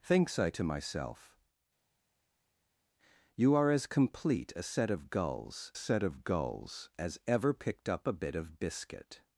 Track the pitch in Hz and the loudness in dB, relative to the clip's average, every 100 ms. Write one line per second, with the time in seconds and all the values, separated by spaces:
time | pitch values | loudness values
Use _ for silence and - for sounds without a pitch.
0 | - 180 175 - 87 - 85 73 - - | 4 4 4 2 0 2 -2 -2 -4 -6
1 | 62 57 - _ _ _ _ _ _ _ | -6 -10 -20 _ _ _ _ _ _ _
2 | _ _ _ _ _ _ _ _ _ _ | _ _ _ _ _ _ _ _ _ _
3 | _ _ _ - 127 147 147 147 - - | _ _ _ 4 6 6 6 2 2 4
4 | 131 - 165 104 - 85 - - 113 95 | 4 2 0 0 -2 -8 -4 0 0 0
5 | 71 101 82 62 55 - - - - 110 | -2 -2 -2 -4 -8 -14 -14 -10 -2 0
6 | 98 67 - 87 64 52 - - - - | 0 -4 -2 0 0 -6 -12 -14 -16 -8
7 | 87 - - 120 135 139 - - - 87 | -8 -6 0 2 2 0 -6 -4 -4 -2
8 | - 90 76 76 80 80 82 - - - | -2 -4 -4 -4 -6 -6 -6 -6 -12 -14
9 | - - _ | -16 -20 _